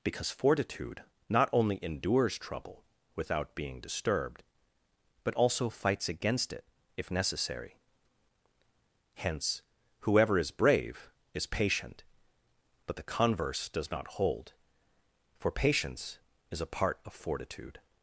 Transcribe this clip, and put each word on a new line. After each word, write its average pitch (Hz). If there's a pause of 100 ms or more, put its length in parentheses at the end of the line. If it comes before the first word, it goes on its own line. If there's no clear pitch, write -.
Because -
fortitude 131 (260)
not 117
only 107
endures 98
trouble - (320)
without 80
being 67
disturbed, 69 (800)
but -
also 123
fights -
against 104
it - (320)
if -
necessary. 73 (1400)
Hence - (400)
whoever 107
is 80
brave 90 (240)
is -
patient; - (840)
but -
the 85
converse 87
does 78
not 76
hold, 80 (840)
for -
patience - (320)
is 82
a 80
part -
of -
fortitude. - (240)